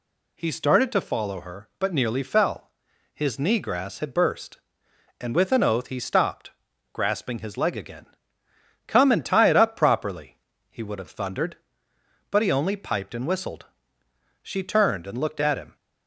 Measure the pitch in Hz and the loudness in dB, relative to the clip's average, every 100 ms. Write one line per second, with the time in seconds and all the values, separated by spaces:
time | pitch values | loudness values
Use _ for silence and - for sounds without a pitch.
0 | _ _ _ _ 165 - 147 185 254 202 | _ _ _ _ -6 -2 2 4 4 0
1 | - 120 104 95 90 92 - _ 190 160 | -2 -2 -2 -4 -8 -12 -16 _ -2 0
2 | 117 123 139 214 170 87 _ _ _ _ | 0 0 0 2 2 -2 _ _ _ _
3 | _ _ 147 117 156 226 113 90 95 - | _ _ -4 0 0 0 0 -4 -4 -6
4 | 143 147 170 - - - _ _ _ _ | -4 2 0 0 -12 -20 _ _ _ _
5 | _ _ 120 131 185 262 147 117 - 127 | _ _ -2 0 2 2 2 0 -2 -8
6 | - - 120 - - _ _ _ _ - | 0 0 0 -4 -20 _ _ _ _ -4
7 | 101 107 - 117 107 101 160 127 82 80 | -2 -2 -6 -8 -6 -2 -2 -4 -10 -16
8 | - _ _ _ _ _ _ _ - 226 | -18 _ _ _ _ _ _ _ 2 4
9 | 277 202 - 190 214 156 220 - 143 117 | 4 2 2 4 4 6 2 4 4 4
10 | 104 87 71 _ _ _ _ - 104 98 | 0 -8 -14 _ _ _ _ -10 -8 -8
11 | 90 - 98 98 170 - _ _ _ _ | -10 -8 -6 -4 -6 -6 _ _ _ _
12 | _ _ _ 202 214 139 170 202 - 107 | _ _ _ 0 2 2 0 -4 -4 -4
13 | 98 120 135 185 - 82 - _ _ _ | -4 -6 -4 -4 -4 -10 -16 _ _ _
14 | _ _ _ _ - 196 190 214 185 98 | _ _ _ _ -8 -8 0 2 2 0
15 | 90 113 151 - 147 120 69 _ _ _ | -6 -4 -4 -2 -2 -2 -6 _ _ _